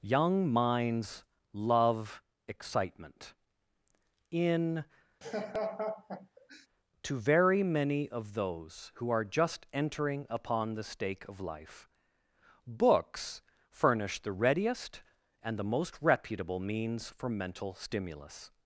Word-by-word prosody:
Young 165 +5 +3
minds 120 -2 +1 0.3
love 115 0 +2 0.2
excitement, - - -5 1.0
in, 165 -2 +1 2.2
to 140 -5 -3
very 180 - +6
many 145 -5 +1
of 110 -4 -8
those 90 -7 -5
who 120 0 -5
are 110 -1 +3
just 160 - 0
entering 145 0 -1
upon 110 -1 -2
the 110 - -6
stake 95 -1 -6
of 100 0 -13
life, 80 -3 -11 0.8
books 115 -2 +3 0.3
furnish 105 -5 +2
the 105 - -4
readiest 160 - +1 0.4
and 115 -1 -4
the 105 - -3
most 125 - -1
reputable 105 - +2
means 110 +3 -3
for 130 - -7
mental 95 -3 -5
stimulus. 85 -9 -8
115 Hz, 100 wpm, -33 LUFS, 100-145 Hz, 2.2 s, very